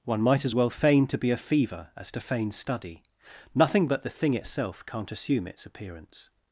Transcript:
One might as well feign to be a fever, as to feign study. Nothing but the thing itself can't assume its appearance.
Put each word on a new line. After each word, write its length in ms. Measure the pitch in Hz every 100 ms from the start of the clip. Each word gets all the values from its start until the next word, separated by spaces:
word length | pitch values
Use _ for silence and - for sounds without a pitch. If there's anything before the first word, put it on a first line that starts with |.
One 180 | - 110
might 240 | 113 139
as 100 | 139
well 160 | 117 120
feign 380 | - 151 143 139
to 100 | 143
be 140 | 123
a 60 | 120
fever, 520 | - 151 117 85 85 -
as 140 | 95
to 80 | 120
feign 320 | - 123 107
study. 500 | 104 - 120 90 82 _ _ - - -
Nothing 340 | 127 160 208 151
but 160 | 135
the 60 | 120
thing 240 | - 156
itself 520 | 117 - - 107 - -
can't 260 | 113 101
assume 360 | 107 - 131 87
its 180 | - -
appearance. 640 | - 101 82 80 - - _ _